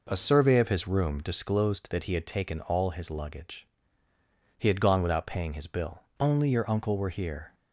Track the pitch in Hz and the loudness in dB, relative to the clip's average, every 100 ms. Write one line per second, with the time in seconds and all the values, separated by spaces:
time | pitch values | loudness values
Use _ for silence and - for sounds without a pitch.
0 | - 95 - 147 135 123 113 92 - 95 | -4 0 4 6 6 4 4 0 2 0
1 | 85 73 80 - - 101 107 101 - 87 | 0 -2 -4 -6 -2 0 2 -2 -4 -6
2 | - 87 - 101 95 80 - 87 92 82 | -2 -4 -2 -6 -4 -6 -2 0 0 -4
3 | 82 78 76 - - - _ _ _ _ | -6 -6 -8 -10 -14 -18 _ _ _ _
4 | _ _ _ _ _ _ 113 95 101 95 | _ _ _ _ _ _ 0 4 4 4
5 | 87 82 - 92 82 71 - 87 78 - | 2 0 -2 -6 -6 -6 -8 -6 -6 -10
6 | _ _ 143 147 147 123 113 110 110 101 | _ _ 0 2 2 0 0 -2 0 -2
7 | 98 95 87 73 80 _ _ | -2 -4 -6 -6 -12 _ _